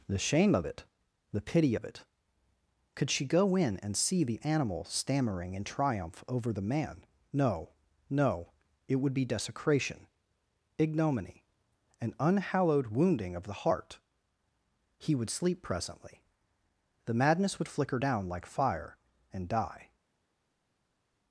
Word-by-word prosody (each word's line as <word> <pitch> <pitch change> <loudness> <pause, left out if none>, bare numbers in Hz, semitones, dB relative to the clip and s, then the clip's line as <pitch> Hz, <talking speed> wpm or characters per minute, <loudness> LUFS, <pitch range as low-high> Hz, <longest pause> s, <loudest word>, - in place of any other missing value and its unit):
The 100 - -1
shame 155 - +5
of - - 0
it, - - -9 0.5
the - - -2
pity 155 -9 +3
of - - -2
it! - - -12 0.9
Could 150 -3 -1
she 150 - +2
go 185 +7 +4
in 115 - +2
and 100 0 -5
see 170 - +4
the 115 -3 -4
"animal" 155 0 0
stammering 100 -10 -1
in 100 +1 -6
triumph 110 -9 -2
over 125 -2 -1
the 100 - -5
"man"? 140 +10 -3 0.3
No, 130 - +1 0.4
no, 130 -12 +1 0.3
it 135 - +2
would 135 0 +1
be 135 -1 +2
desecration, 120 +6 -1 0.7
ignominy, 150 - 0 0.6
an 110 -2 -4
unhallowed 170 - +3
wounding 115 - +2
of 85 - -8
the - - -9
heart. - - 0 1.0
He 155 - +1
would 115 -6 -2
sleep 180 - 0
presently. - - -7 0.8
The 115 - -2
madness 160 +10 +4
would 170 - -3
flicker 135 -3 -1
down 125 -8 0
like 90 -1 -7
fire - - -2 0.3
and 90 -2 -8
die. - - -3
135 Hz, 135 wpm, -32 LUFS, 105-155 Hz, 1.0 s, shame